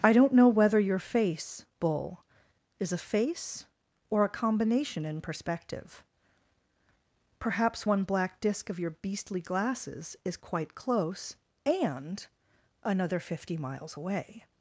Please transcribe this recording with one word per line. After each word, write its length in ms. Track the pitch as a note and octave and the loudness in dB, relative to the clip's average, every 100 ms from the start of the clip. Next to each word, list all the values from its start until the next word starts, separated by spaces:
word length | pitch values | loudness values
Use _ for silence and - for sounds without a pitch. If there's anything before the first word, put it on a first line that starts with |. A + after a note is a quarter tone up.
I 100 | G#3 | 8
don't 200 | A#3 C4+ | 8 8
know 140 | B3+ B3 | 8 8
whether 320 | G#3+ G#3+ G#3+ | 8 6 6
your 180 | G3 F#3+ | 2 -2
face, 680 | - A#3 G3+ E3 - - - _ | 0 0 0 -2 -8 -14 -20 _
Bull, 440 | E3+ D3 C#3 F3 _ _ _ _ _ _ | -2 -2 -6 -12 _ _ _ _ _ _
is 120 | F#3 | -6
a 60 | F3 | -6
face 680 | - G#3+ B3+ E4+ - - - _ _ _ _ | -2 0 0 -4 -10 -14 -18 _ _ _ _
or 140 | G#3+ | 2
a 60 | G3+ | 2
combination 760 | - A3 A3 A3 A#3+ D4 E3+ | 0 -2 0 2 0 -2 -6
in 160 | D#3 D#3 | -6 -8
perspective. 840 | D#3+ D#3 - E3+ - - - - _ _ _ _ _ _ _ _ _ _ _ _ _ _ | -8 -8 -4 -6 -6 -12 -12 -20 _ _ _ _ _ _ _ _ _ _ _ _ _ _
Perhaps 500 | A#3 G#3 A3+ - | -4 0 0 0
one 200 | G#3+ G3 | 0 0
black 340 | F#3+ G3 F#3 - | 2 0 0 0
disc 320 | G#3 G3+ - | -2 -2 -8
of 80 | F3 | -6
your 120 | E3+ | -6
beastly 500 | D#3+ G3 G3 - F#3+ | -6 -8 -8 -6 -8
glasses 760 | D#3+ F#3 A3+ B3+ - - E3 - | -4 -2 -2 -4 -8 -12 -14 -8
is 120 | F3+ - | -8 -8
quite 400 | - E3+ D#3 - | -6 -4 -4 -6
close 580 | - G3+ E3 F#3+ - - _ _ C4+ | -2 0 0 -4 -14 -16 _ _ 0
and 640 | F#4 A3+ C3 D3 G3 - _ _ _ _ _ | 2 0 -2 -8 -10 -12 _ _ _ _ _
another 340 | - F#3+ F3+ F3 | -2 0 0 -2
fifty 380 | - E3 - E3 | -4 -8 -6 -6
miles 420 | C3 C3+ D3+ - | -6 -8 -12 -10
away. 500 | E3+ G3 - G#3+ _ _ | -6 -6 -8 -18 _ _